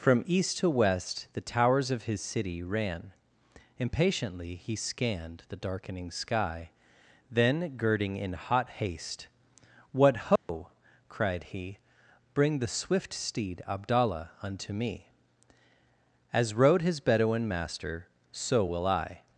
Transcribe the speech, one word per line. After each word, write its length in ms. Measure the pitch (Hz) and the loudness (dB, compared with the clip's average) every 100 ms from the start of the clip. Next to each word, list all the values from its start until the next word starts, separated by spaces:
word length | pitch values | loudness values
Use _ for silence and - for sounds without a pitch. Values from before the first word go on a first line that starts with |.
From 220 | - 123 | 6 4
east 320 | - 180 170 - | 4 0 0 0
to 120 | 180 | 2
west 580 | 131 101 92 - - - | 4 4 4 -2 -12 -10
the 140 | - - | -12 -4
towers 440 | 117 123 135 127 | 2 4 4 2
of 140 | 123 | -4
his 160 | - 104 | -2 -4
city 420 | - 117 98 87 | -4 -4 -4 -6
ran! 480 | 87 107 104 85 98 _ _ _ _ - _ - | -4 -2 -2 -4 -10 _ _ _ _ -20 _ -6
Impatiently 800 | 120 - 185 - 107 90 85 90 | -4 2 2 0 -6 -6 -8 -8
he 160 | - | -6
scanned 680 | 110 - - 120 92 82 85 - | -6 -6 -4 -2 -2 -8 -14 -14
the 60 | |
darkening 540 | 90 98 92 - 92 87 | -8 -6 -6 -8 -10 -8
sky; 640 | - - 113 92 82 85 _ _ _ _ _ _ | -10 -4 -2 0 -4 -12 _ _ _ _ _ _
Then 420 | 117 120 151 175 131 | 4 4 4 -4 0
girding 400 | 113 107 101 98 | 2 2 0 -2
in 160 | 101 | -4
hot 340 | 90 - 123 120 | -6 0 0 0
haste,'' 580 | - 107 82 - - - _ _ _ _ - _ | -4 -4 -4 -10 -12 -16 _ _ _ _ -20 _
What 260 | 131 139 113 | 4 6 4
ho!" 520 | - 196 - 82 87 _ _ _ _ | 2 2 2 -8 -10 _ _ _ _
cried 340 | - 104 87 | -2 0 0
he," 340 | - 98 92 98 _ _ _ _ _ | -6 -10 -10 -12 _ _ _ _ _
Bring 240 | - 147 147 | 2 2 2
the 100 | 117 | -2
swift 460 | - - 185 - | -4 0 -2 -2
steed 480 | - - - 98 90 - | -10 -6 -4 -6 -6 -6
Abdallah 640 | 98 98 120 120 82 82 - | -6 2 2 2 -2 -10 -10
unto 320 | 101 95 - | -10 -8 -6
me! 380 | 101 117 90 _ _ _ _ _ _ _ _ _ _ _ _ _ | -4 -4 -6 _ _ _ _ _ _ _ _ _ _ _ _ _
As 220 | 117 117 | 0 0
rode 260 | 104 135 180 | 4 6 6
his 180 | 170 151 | 0 0
Bedouin 480 | - 110 110 113 113 | 2 4 4 2 0
master, 600 | 87 82 - 80 82 87 _ _ | -2 -4 -6 -8 -8 -12 _ _
so 340 | - - 123 | -12 0 2
will 240 | 92 85 92 | 2 0 0
I 360 | 90 82 90 _ | 0 -2 -12 _